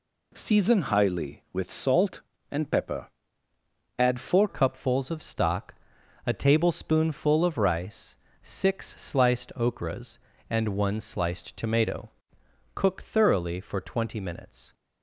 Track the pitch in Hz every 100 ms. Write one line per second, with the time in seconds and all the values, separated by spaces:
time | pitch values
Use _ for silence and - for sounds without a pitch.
0 | _ _ _ - - 214 185 220 139 104
1 | 101 90 71 73 _ 92 92 - - 135
2 | 202 - _ _ _ 147 156 104 - 69
3 | - _ _ _ _ _ _ _ _ -
4 | 127 123 - 185 208 - 135 - 131 127
5 | - 160 - - 85 90 - - _ _
6 | _ _ - 113 139 151 175 - - 156
7 | 160 147 151 156 175 143 98 85 95 -
8 | - - _ _ - - 190 190 - -
9 | - 135 123 123 - - 120 - - 107
10 | 120 - _ _ _ 113 110 98 101 107
11 | - - 87 87 - - 110 113 101 92
12 | 113 _ _ _ _ _ _ - 190 190
13 | - 220 208 101 87 87 - 98 - 120
14 | 113 110 92 87 - - - _ _ _